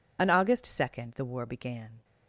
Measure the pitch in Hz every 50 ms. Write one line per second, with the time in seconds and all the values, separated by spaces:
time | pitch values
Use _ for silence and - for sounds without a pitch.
0 | _ _ _ - 185 196 170 185 190 208 247 233 - - - - 143 120 - -
1 | 120 117 117 - 135 123 123 127 120 117 123 120 - 123 120 117 110 110 113 113
2 | _ _ _ _ _